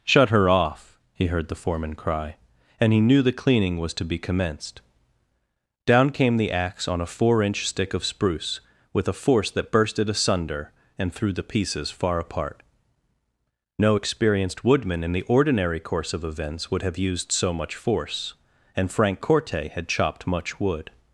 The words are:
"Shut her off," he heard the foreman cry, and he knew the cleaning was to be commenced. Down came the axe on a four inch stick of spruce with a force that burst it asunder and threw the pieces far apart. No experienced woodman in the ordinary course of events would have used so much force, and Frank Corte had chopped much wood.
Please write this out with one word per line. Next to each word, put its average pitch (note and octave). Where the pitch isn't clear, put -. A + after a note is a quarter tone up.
"Shut C3+
her G2+
off," F2
he F#2
heard E2
the -
foreman D#2+
cry, D#2
and A2+
he A2
knew C3
the B2+
cleaning G#2
was E2
to F2+
be E2+
commenced. F2+
Down B2+
came A#2+
the A2
axe F2+
on F2
a E2+
four A#2
inch G2+
stick -
of F#2
spruce -
with G2
a F#2+
force A2+
that -
burst A2
it G#2
asunder E2
and F2+
threw G#2
the F2
pieces E2+
far F2
apart. D#2
No G#2+
experienced G2+
woodman G#2
in E2+
the F2+
ordinary A2+
course -
of E2
events D#2+
would F2+
have F2+
used F#2
so F2+
much D#2+
force, -
and F#2
Frank G2+
Corte C#3+
had E2+
chopped -
much F2
wood. F2